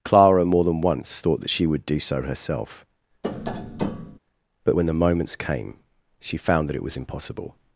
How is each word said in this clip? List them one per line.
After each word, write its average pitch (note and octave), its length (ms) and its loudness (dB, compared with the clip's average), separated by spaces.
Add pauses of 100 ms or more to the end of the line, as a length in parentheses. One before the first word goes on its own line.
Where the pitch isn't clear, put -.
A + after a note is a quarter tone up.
Clara F#2+ 420 8
more F2 180 4
than E2 180 0
once D#2+ 400 -2
thought D#2+ 220 0
that - 100 -6
she - 160 0
would D2+ 200 0
do D2+ 140 -2
so C#2 220 -4
herself; C2 640 -6 (1800)
but - 120 2
when E2+ 120 2
the D#2+ 80 0
moments E2+ 420 2
came A1 420 -8 (420)
she - 180 -8
found D#2+ 320 2
that C#2+ 60 -4
it - 80 -6
was - 120 -6
impossible. - 600 -10 (200)